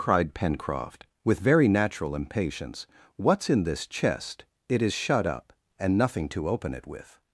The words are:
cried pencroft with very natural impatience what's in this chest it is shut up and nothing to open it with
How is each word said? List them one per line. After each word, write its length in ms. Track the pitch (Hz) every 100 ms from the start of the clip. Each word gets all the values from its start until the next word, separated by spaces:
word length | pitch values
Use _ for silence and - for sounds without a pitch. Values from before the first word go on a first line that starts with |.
cried 320 | - 92 82
pencroft 720 | - 87 71 - 67 60 - - _
with 160 | 113 95
very 280 | 104 160 123
natural 480 | 101 104 - 73
impatience 720 | 73 71 107 85 - 65 - - _ _ -
what's 340 | 104 196 -
in 140 | 127
this 200 | 82 76
chest 600 | - - 117 65 - - - _ -
it 140 | 123
is 120 | 110
shut 340 | - - 131 90
up 260 | 62 _ _ _ _
and 200 | 95 95
nothing 320 | 123 - 78
to 180 | - 78
open 260 | - 76
it 120 | 65 73
with 340 | 69 - _ _